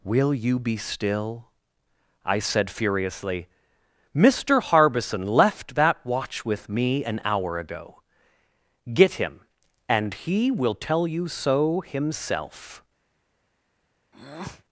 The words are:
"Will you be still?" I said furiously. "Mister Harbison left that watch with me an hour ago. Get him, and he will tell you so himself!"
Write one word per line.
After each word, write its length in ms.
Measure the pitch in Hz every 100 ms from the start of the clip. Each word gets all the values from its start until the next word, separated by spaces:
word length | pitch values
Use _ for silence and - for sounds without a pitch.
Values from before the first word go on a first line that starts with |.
"Will 300 | 95 120 139
you 240 | 139 117 127
be 200 | 117 110
still?" 720 | - - 101 104 107 117 117 _ _ _ _ _ _ _
I 140 | - 101
said 320 | - 110 98
furiously. 760 | - 107 98 95 - 98 92 85 _ _ _ _ _ _
"Mister 460 | 139 226 - - 277
Harbison 640 | - 160 151 123 - 101 98
left 480 | 120 202 - -
that 300 | 127 156 - 120
watch 380 | 123 131 -
with 240 | 113 104 -
me 340 | 107 127 135
an 160 | 120 110
hour 340 | 104 104 92 85
ago. 420 | 82 82 85 - _ _ _ _ _ _ _ _ -
Get 220 | 117 185
him, 260 | - 87 71 _ _ _ _ -
and 260 | 113 107
he 380 | 101 - 196 247
will 240 | 226 123 104
tell 320 | - 160 170
you 180 | 165 175
so 540 | - 143 135 156 165
himself!" 1040 | - 135 147 151 - 80 73 - - - _ _ _ _ _ _ _ _ _ _ _ _ _ - 135 156 190 - _